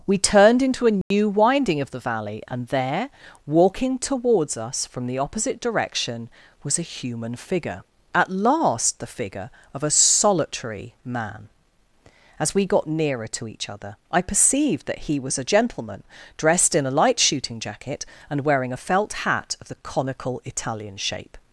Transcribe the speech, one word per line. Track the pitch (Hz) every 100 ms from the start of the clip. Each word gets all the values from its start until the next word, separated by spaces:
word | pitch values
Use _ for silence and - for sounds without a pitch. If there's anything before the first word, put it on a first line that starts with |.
| -
We | 196
turned | - 208 208 247
into | 262 247 240
a |
new | 202 - 202 214
winding | 196 220 277 240 147
of | 139
the | 127
valley | 123 113 104 107 -
and | 123 120
there, | 139 131 160 269 - - -
walking | - 160 185 - 262 262
towards | - 262 247 214 151 117
us | 113 - -
from | 131
the | 123 131
opposite | 143 220 269 -
direction, | 240 190 113 - - 117 117 - - _
was | 143 156
a | 170
human | - 127 117 117
figure | 120 - 135 113 92 - _ _
at | 175 -
last | 190 220 320 226 117 - -
the | 120
figure | - 104 101 98 - -
of | 139
a | 151
solitary | - - - 214 180 - - 120 101 110 _
man! | 131 120 107 107 107 _ _ _ _ _ - _ _ -
As | 151
we | 196
got | 190 202
nearer | 151 156 151 127 110
to | - 113
each | - -
other | 104 101 - _
I | 175
perceived | 185 202 - 269 302 156 -
that | -
he | - 147
was | 127 -
a |
gentleman; | 127 202 240 - 113 98 - - -
dressed | - 156 175 -
in | 170
a | 135
light | 139 226 -
shooting | - 143 - 117
jacket, | 110 104 - 143 - - -
and | 147
wearing | 139 139 127
a |
felt | 127 - 185 214
hat | - 160 120 - -
of | -
the | -
conical | - 160 135 131 131 123
Italian | 131 - 135 110 104 101
shape. | - 98 - - _